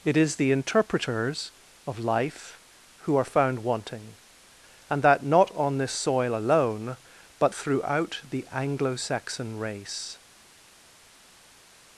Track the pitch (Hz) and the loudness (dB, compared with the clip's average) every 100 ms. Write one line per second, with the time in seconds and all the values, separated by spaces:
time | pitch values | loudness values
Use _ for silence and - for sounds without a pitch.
0 | 160 151 156 - 135 135 - 220 214 - | 4 4 2 2 2 2 4 2 2 -2
1 | - 113 117 151 - - - - - 113 | -2 -2 -2 -4 -12 -16 -20 -12 -10 -4
2 | 117 113 143 - - - - - - - | 0 0 0 -6 -18 -20 -20 -20 -20 -10
3 | - 143 123 151 131 127 113 113 107 117 | 0 2 4 2 2 0 -2 -4 -4 -14
4 | 110 107 - - - - - - - 143 | -14 -20 -20 -20 -20 -20 -20 -20 -6 2
5 | 143 143 139 165 190 - 143 135 131 - | 4 4 4 4 4 2 -2 0 -2 -2
6 | - 131 123 113 110 160 123 107 113 127 | 0 0 0 0 2 4 2 -2 -8 -12
7 | - - - - 143 - 151 139 - 147 | -18 -20 -20 0 0 0 -2 -2 0 -2
8 | 165 - 135 131 - 131 139 139 135 127 | -4 -8 -8 -10 -6 -6 -4 -2 -2 -4
9 | - 123 - - 117 110 110 101 101 - | -4 -6 -6 -10 -8 -6 -8 -8 -12 -12
10 | - - - - - - - - - - | -12 -16 -20 -20 -20 -20 -20 -20 -20 -20
11 | - - - - - - - - - | -20 -20 -20 -20 -20 -20 -20 -20 -20